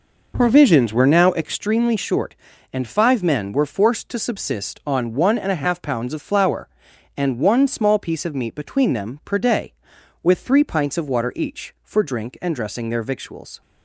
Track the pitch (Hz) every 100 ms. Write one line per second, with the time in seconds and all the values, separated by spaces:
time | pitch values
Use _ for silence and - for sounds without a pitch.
0 | _ _ _ - 240 262 269 156 113 113
1 | 131 165 180 - 151 - 202 220 240 226
2 | - 160 - _ - _ _ 131 120 -
3 | 233 247 175 131 98 117 147 - 214 226
4 | - 233 - 104 - 107 - - - 135
5 | 117 117 185 233 190 170 175 175 - 120
6 | 123 151 - 202 190 92 - _ _ _
7 | _ - 139 120 170 240 269 - 214 208
8 | - 160 170 139 117 - - 269 240 117
9 | 101 143 - 202 247 185 - _ _ -
10 | _ _ 170 185 - 277 294 165 143 -
11 | 147 123 120 - 143 - - _ _ 214
12 | 165 120 110 - 180 135 107 - 113 117
13 | 113 131 - - - - _ _